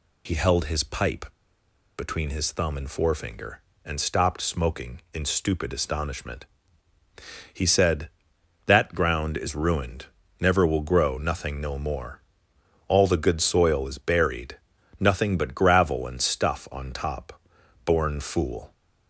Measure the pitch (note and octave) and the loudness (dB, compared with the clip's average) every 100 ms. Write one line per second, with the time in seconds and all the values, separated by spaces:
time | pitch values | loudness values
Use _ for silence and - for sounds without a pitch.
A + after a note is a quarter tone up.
0 | _ _ - D#2+ F2+ F2 D#2 D#2+ - - | _ _ -4 0 4 2 2 -4 -4 -2
1 | F#2+ - - _ _ _ _ _ _ - | -2 -2 -12 _ _ _ _ _ _ -12
2 | - D#2+ D2+ D2 C#2+ - E2 C#2+ C2+ - | -6 -4 -4 -4 -4 -2 -4 -4 -6 0
3 | E2 D2+ A1+ A1 G#1+ - _ _ - D2+ | 0 0 -6 -12 -14 -16 _ _ -10 -6
4 | - F#2+ F2+ - - - E2 - B1 B1 | -2 2 0 0 -6 0 -2 -2 -12 -14
5 | _ D#2+ D2+ - - F2+ B1+ C2 - D2+ | _ -6 -4 -2 -2 -2 -4 -6 -4 -4
6 | D2 C2+ A#1+ A#1+ - _ _ _ _ _ | -4 -8 -12 -14 -16 _ _ _ _ _
7 | _ - - - - - F2+ - F2 D2+ | _ -20 -18 -18 -20 -2 2 4 4 2
8 | D2+ _ _ _ _ _ - G2+ A#2+ - | -6 _ _ _ _ _ 4 4 4 -2
9 | E2 D#2+ D#2 D2+ D2 D2 D#2+ D#2+ B1+ B1 | 0 0 -2 -4 -6 -2 0 0 -4 -12
10 | - _ _ _ F#2 F#2+ E2+ D#2 D2+ F2 | -18 _ _ _ 2 4 4 2 2 2
11 | D2 C2 D#2 D#2+ D2+ D2 D2 C#2+ D2 C#2+ | 2 0 -4 -4 -6 -6 -6 -4 -4 -4
12 | A#1+ - _ _ _ _ _ _ _ F#2+ | -8 -14 _ _ _ _ _ _ _ 6
13 | F#2+ F2 D#2+ E2 - F2+ E2+ C#2+ C2+ C2+ | 6 4 2 2 2 4 4 2 -2 -6
14 | - E2+ D2+ A#1+ - - _ _ _ - | 0 2 2 -2 -12 -18 _ _ _ 0
15 | G2+ G2 G#2 F2+ C#2+ - F#2 F2+ E2 C2 | 2 2 0 0 -2 2 6 6 4 0
16 | B1 B1+ - - F#2+ - - C2+ C2 B1+ | -6 -4 -4 -2 -2 -2 -10 -12 -10 -6
17 | D#2 C2 - - _ _ _ _ - E2 | -6 -8 -12 -20 _ _ _ _ 0 2
18 | D#2 D2 - E2+ C#2 A1+ - _ _ _ | 2 -4 -4 -4 -2 -6 -12 _ _ _